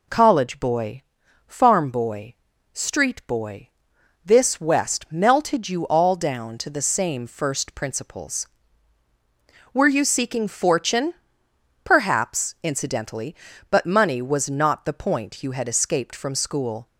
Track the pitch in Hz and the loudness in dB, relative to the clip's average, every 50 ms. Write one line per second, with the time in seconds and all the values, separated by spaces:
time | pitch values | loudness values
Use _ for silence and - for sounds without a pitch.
0 | _ _ - - 226 220 190 147 127 123 - - - 127 120 117 113 107 - 131 | _ _ 2 6 8 8 8 6 2 0 -4 -6 -2 -2 -2 -2 -4 -6 -10 -14
1 | _ _ _ _ _ _ _ _ _ _ - - 254 240 220 180 151 131 120 123 | _ _ _ _ _ _ _ _ _ _ 0 4 6 6 6 6 2 0 -2 -4
2 | 117 113 104 104 104 117 _ _ _ _ _ _ _ _ _ - - - - 302 | -4 -2 -4 -8 -12 -16 _ _ _ _ _ _ _ _ _ -8 -8 -4 0 0
3 | 277 262 254 - _ - 123 113 110 107 101 98 127 _ _ _ _ _ _ _ | 0 0 -2 -6 _ -4 -4 -4 -4 -6 -10 -12 -16 _ _ _ _ _ _ _
4 | _ _ _ _ _ 170 214 247 254 - - - 160 156 160 123 95 - - - | _ _ _ _ _ 6 6 6 6 4 -4 -4 0 0 2 2 2 -2 -6 -8
5 | - _ 151 165 190 233 262 294 294 - - 247 196 - 185 175 160 - - 160 | -8 _ -4 2 4 4 4 2 0 -4 -6 -6 -4 -6 -4 -4 -2 2 2 4
6 | 175 180 190 175 170 151 131 120 113 113 113 113 - 151 143 143 135 - - - | 4 2 2 0 -2 -2 -2 -4 -8 -10 -10 -10 -12 -8 -6 -4 -4 -2 -2 -2
7 | 190 175 147 123 120 120 - - 151 139 135 - - - _ - 147 139 - - | -2 -2 -2 -6 -8 -10 -6 -4 -4 -2 -2 -4 -8 -8 _ -8 -8 -6 -6 -8
8 | 117 _ - 98 78 - - - - _ _ _ _ _ _ _ _ _ _ _ | -10 _ -14 -14 -12 -8 -8 -8 -8 _ _ _ _ _ _ _ _ _ _ _
9 | _ _ _ _ _ _ _ _ _ _ _ - - _ _ 247 277 294 269 277 | _ _ _ _ _ _ _ _ _ _ _ -20 -20 _ _ 4 4 4 4 2
10 | 285 - - - 240 - - 233 220 196 - - - 180 165 165 - - - 233 | 0 0 0 -2 -2 -2 -2 -4 -4 -4 -4 0 2 2 2 2 0 0 0 0
11 | 277 339 - _ _ _ _ _ _ _ _ _ _ _ _ _ _ - - 311 | 0 -2 -6 _ _ _ _ _ _ _ _ _ _ _ _ _ _ 4 4 4
12 | 208 190 139 113 117 - - - - - - _ - 165 139 - - 135 131 113 | 4 2 0 0 0 -2 -4 -6 -6 -6 -8 _ -6 -4 -4 -4 -4 -4 -4 -6
13 | 110 - - 113 110 147 - _ - - - - _ _ - 151 - 165 185 220 | -6 -6 -8 -8 -8 -10 -12 _ -20 -20 -20 -20 _ _ 0 2 2 2 2 2
14 | 214 175 131 123 123 131 147 143 139 - 139 139 151 151 135 - _ 160 160 _ | 2 2 0 -4 -2 -2 -2 -2 -2 -2 0 0 2 2 0 0 _ -8 -8 _
15 | - 208 170 123 107 95 - - - 135 127 135 120 117 113 - - _ 170 139 | -4 -2 -2 -2 -4 -8 -12 -10 -10 -8 -6 -6 -6 -4 -2 -2 -2 _ -2 -4
16 | 117 - - - - 139 135 - - - - 147 131 117 107 113 120 _ _ | -4 -6 -12 -10 -8 -6 -4 -4 -6 -4 -4 -4 -4 -4 -6 -8 -12 _ _